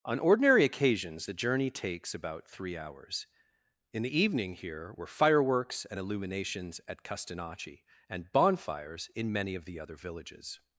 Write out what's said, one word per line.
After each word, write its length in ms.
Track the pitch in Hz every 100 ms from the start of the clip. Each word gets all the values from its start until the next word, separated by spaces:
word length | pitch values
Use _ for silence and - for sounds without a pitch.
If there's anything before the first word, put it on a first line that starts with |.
On 140 | - 123
ordinary 460 | 160 220 277 247
occasions 640 | 139 - 139 107 90 80
the 80 | -
journey 380 | 92 120 131 135
takes 440 | - 98 87 -
about 320 | 90 82 80 _
three 300 | - 95 85
hours. 500 | 78 69 - - - _ _ _ _ _ _
In 100 | 110
the 160 | 123 151
evening 340 | 214 151 92
here 420 | 90 90 78 87
were 120 | - 82
fireworks 800 | - 151 151 135 127 123 - -
and 120 | 98
illuminations 840 | 95 104 95 95 95 101 90 85 -
at 160 | 92
Custonaci 800 | - 101 - 87 85 82 78 71 _ _ _
and 240 | 92 87
bonfires 760 | 135 185 185 - 76 76 82 -
in 160 | - 113
many 240 | 104 98
of 100 | 92
the 140 | 82 85
other 160 | 78
villages. 640 | 78 90 85 76 - - - _